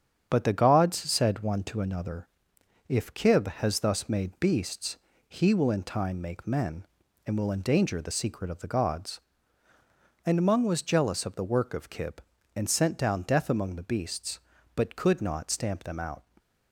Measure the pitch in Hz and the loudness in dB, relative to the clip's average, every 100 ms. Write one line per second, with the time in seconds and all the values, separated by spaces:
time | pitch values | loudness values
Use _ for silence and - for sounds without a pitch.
0 | _ _ _ 123 113 101 120 147 175 - | _ _ _ 2 2 4 6 8 4 0
1 | - - 117 101 107 101 98 110 95 92 | -4 2 2 2 -2 -4 -4 -4 -4 -4
2 | 87 85 - _ _ _ _ _ - 120 | -6 -8 -12 _ _ _ _ _ -2 -2
3 | - - 220 196 101 - 107 - 107 98 | -2 0 4 4 2 -2 -2 0 0 0
4 | - 104 92 - 190 143 - - - - | -2 -2 -2 0 0 0 -2 -8 -10 -12
5 | _ _ _ - 180 214 131 104 - - | _ _ _ 2 2 4 2 2 -2 -2
6 | 95 90 87 87 - 135 98 82 - _ | -2 -2 -6 -6 -2 -2 -2 -6 -14 _
7 | _ _ - 107 101 98 95 160 202 87 | _ _ -4 -2 0 -2 2 2 2 -2
8 | 82 - 110 - 90 85 90 127 104 80 | -6 -4 -6 -6 -8 -8 -2 0 0 -2
9 | 95 - _ _ _ _ _ _ _ _ | -10 -16 _ _ _ _ _ _ _ _
10 | _ _ - 170 185 226 233 170 - 165 | _ _ 0 2 4 2 2 -2 0 2
11 | 127 87 107 - 95 123 117 76 - - | 2 0 -6 -6 0 0 0 -6 -8 -8
12 | 80 - _ _ _ 104 104 - 160 - | -8 -8 _ _ _ -6 -2 2 0 2
13 | 120 98 90 139 - 113 95 87 87 117 | 0 0 2 0 2 -2 -2 -6 -4 -4
14 | 82 - - - _ _ _ - 113 - | -4 -8 -10 -14 _ _ _ -4 -4 0
15 | 185 175 101 78 - - 110 92 - 82 | 0 2 -2 -4 -6 -4 -4 -4 -6 -6
16 | 82 71 _ _ _ _ _ | -6 -8 _ _ _ _ _